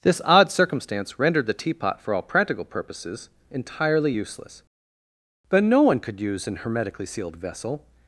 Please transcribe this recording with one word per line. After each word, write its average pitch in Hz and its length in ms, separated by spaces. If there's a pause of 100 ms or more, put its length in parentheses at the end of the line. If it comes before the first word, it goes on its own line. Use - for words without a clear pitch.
This 180 220
odd 185 260
circumstance 113 680
rendered 151 260
the 107 80
teapot - 480
for 110 120
all 92 100
practical 165 420
purposes - 640 (220)
entirely 151 600
useless; - 520 (880)
but 190 140
no 233 200
one 180 180
could 101 200
use 101 280
an 101 80
hermetically 110 500
sealed 87 300
vessel. 95 480 (240)